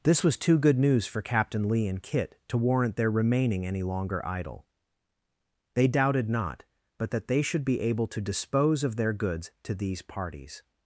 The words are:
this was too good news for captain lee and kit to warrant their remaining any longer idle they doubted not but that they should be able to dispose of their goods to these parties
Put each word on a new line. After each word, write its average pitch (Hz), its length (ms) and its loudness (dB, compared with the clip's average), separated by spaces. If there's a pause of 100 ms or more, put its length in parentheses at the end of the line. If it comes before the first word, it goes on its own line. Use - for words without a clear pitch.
this 160 200 4
was 156 140 4
too 165 200 4
good 139 220 4
news 131 260 4
for - 160 -6
captain 107 460 0
lee 110 200 0
and 92 140 -4
kit - 460 -4
to 123 100 -2
warrant 123 380 0
their 113 160 0
remaining 113 540 0
any 95 180 -4
longer 92 420 -4
idle 85 400 -8 (1080)
they 127 120 4
doubted 135 420 2
not 104 340 -4 (380)
but 113 80 -2
that 117 180 -4
they 135 140 0
should 147 240 -4
be 131 140 0
able 113 260 0
to 110 160 -6
dispose 139 600 0
of 120 120 -2
their 110 160 0
goods 95 380 -4 (140)
to 113 100 -6
these 95 300 -4
parties 73 580 -10 (240)